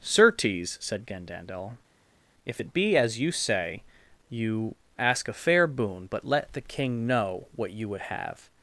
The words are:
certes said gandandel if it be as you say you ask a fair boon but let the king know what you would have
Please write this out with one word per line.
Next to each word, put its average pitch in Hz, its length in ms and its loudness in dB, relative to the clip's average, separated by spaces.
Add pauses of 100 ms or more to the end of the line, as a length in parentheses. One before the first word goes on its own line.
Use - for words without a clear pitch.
certes 117 760 4
said 107 260 -6
gandandel 92 720 -10 (680)
if - 180 -6
it - 140 -8
be 190 240 4
as 117 220 2
you 151 120 2
say 92 520 -2 (480)
you 110 440 -2 (220)
ask 123 300 0
a 113 60 -6
fair 170 340 4
boon 101 420 -4
but - 160 -4
let 139 280 0
the 135 80 -6
king 123 440 -2
know 101 400 0 (100)
what 104 160 -2
you 107 180 -6
would 98 120 -6
have 85 360 -6 (260)